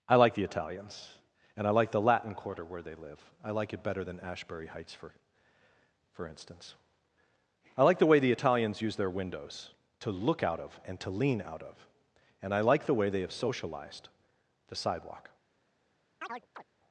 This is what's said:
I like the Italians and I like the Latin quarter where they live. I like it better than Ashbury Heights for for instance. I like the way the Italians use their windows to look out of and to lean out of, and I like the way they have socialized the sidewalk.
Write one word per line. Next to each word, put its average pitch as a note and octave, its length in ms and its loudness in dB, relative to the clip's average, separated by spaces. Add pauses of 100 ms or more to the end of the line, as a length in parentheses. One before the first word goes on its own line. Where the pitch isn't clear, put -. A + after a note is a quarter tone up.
I B2 80 8
like A#2+ 180 8
the G2+ 100 0
Italians F#2 680 -6 (460)
and G#2 120 0
I G#2 40 4
like A2 200 6
the G#2+ 100 4
Latin A2 320 4
quarter F#2 320 -8
where F2 160 -10
they D#2+ 140 -10
live. D2+ 260 -16 (220)
I A2 80 -4
like G#2+ 220 -2
it F#2 100 -10
better F#2+ 200 -2
than F2+ 180 -8
Ashbury F2 480 -10
Heights E2 260 -14
for - 200 -18 (960)
for E2+ 160 -10
instance. - 460 -18 (1040)
I C3 60 6
like F3 140 6
the F3+ 80 6
way D#3 140 8
the C3 120 4
Italians A#2 520 2
use G#2+ 140 -2
their G2 140 -2
windows F2+ 600 -8 (300)
to A2+ 100 -4
look A2 320 0
out E2+ 160 0
of C#2+ 260 -14
and F#2 140 -12
to - 120 -8
lean A2+ 320 0
out D#2+ 200 -12
of, - 240 -20 (560)
and G2 100 -2
I G2+ 80 2
like B2+ 260 4
the D3+ 80 2
way G2+ 160 2
they F#2+ 100 0
have F2 120 -4
socialized F2 760 -6 (600)
the G2+ 80 -12
sidewalk. - 540 -6 (1600)